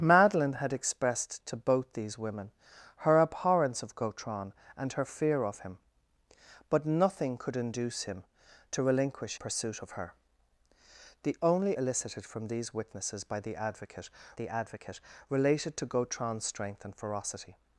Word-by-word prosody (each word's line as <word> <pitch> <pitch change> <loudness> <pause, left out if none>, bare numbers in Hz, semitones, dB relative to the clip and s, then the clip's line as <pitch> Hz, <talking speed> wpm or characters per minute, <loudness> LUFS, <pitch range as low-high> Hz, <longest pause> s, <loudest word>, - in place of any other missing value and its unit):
Madeline 170 -3 +9
had 135 +1 -2
expressed 125 -2 0
to - - -6
both 130 +2 +2
these 110 0 -6
women 105 -3 -6 0.5
her 155 0 +7
abhorrence 160 -5 +4
of - - -11
Gautran 105 -3 -5 0.2
and 135 0 -4
her 140 - 0
fear 150 +1 +1
of 100 0 -4
him, 95 -1 -12 0.9
but 155 0 +3
nothing 155 -5 +3
could 135 +2 -6
induce 120 -1 -2
him 95 -3 -8 0.5
to - - 0
relinquish 130 -3 +1
pursuit 110 -2 -3
of - - -12
her. - - -8 1.1
The 145 - 0
only 180 +4 +4
elicited 120 -5 -2
from 110 -1 -8
these 115 0 -4
witnesses 105 -2 -5
by 105 0 -5
the 110 +1 -8
Advocate 110 0 -7 0.2
the 115 -1 -7
Advocate 115 0 -6 0.3
related 145 +3 +3
to 145 - -2
Gautran's 120 -2 -2
strength 100 -2 -5
and 100 -1 -11
ferocity. 105 -2 -6
125 Hz, 145 wpm, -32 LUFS, 110-145 Hz, 1.1 s, Madeline